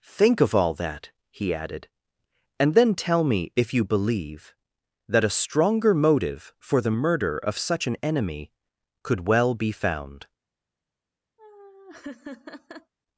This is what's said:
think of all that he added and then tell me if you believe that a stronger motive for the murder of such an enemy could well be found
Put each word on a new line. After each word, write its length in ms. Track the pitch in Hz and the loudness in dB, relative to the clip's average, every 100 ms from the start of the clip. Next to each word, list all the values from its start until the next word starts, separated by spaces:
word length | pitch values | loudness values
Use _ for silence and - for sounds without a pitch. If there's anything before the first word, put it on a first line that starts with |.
think 380 | _ - 214 240 | _ 2 2 4
of 140 | 123 | 4
all 180 | 104 87 | 4 2
that 360 | 76 85 76 - _ _ | -2 -6 -8 -16 _ _
he 240 | - 98 | -6 -4
added 340 | 80 78 78 - _ _ _ _ _ _ _ | -4 -6 -12 -14 _ _ _ _ _ _ _
and 140 | 143 | 4
then 220 | 170 240 | 4 4
tell 280 | 196 - 170 | 0 0 2
me 280 | 151 101 82 | 2 0 0
if 160 | - 120 | -2 0
you 140 | 123 | -2
believe 680 | 101 104 104 110 76 73 - _ _ _ _ _ - | 0 0 0 -2 -6 -14 -20 _ _ _ _ _ 0
that 160 | 110 | 2
a 60 | 107 | 2
stronger 640 | - - 147 180 226 214 | -2 -2 2 2 2 2
motive 600 | 170 156 143 82 69 - _ | 4 4 2 0 -6 -16 _
for 240 | - 135 | 0 0
the 100 | 113 | 2
murder 480 | 110 156 165 92 76 | 0 0 0 -2 -2
of 180 | 101 - | -6 -6
such 280 | - 170 - | -6 -4 -4
an 120 | 117 | -4
enemy 500 | 151 156 95 76 73 _ _ _ _ _ | -4 -2 -4 -6 -14 _ _ _ _ _
could 240 | - 107 87 | -4 -2 2
well 280 | 113 123 113 | 2 2 0
be 180 | 110 | -4
found 540 | 101 95 78 69 69 - _ _ _ _ _ _ _ _ _ _ _ 427 415 403 392 392 302 285 254 294 247 - - _ 330 _ _ _ | -2 -4 -4 -10 -18 -20 _ _ _ _ _ _ _ _ _ _ _ -20 -20 -20 -20 -20 -18 -18 -16 -18 -18 -20 -20 _ -18 _ _ _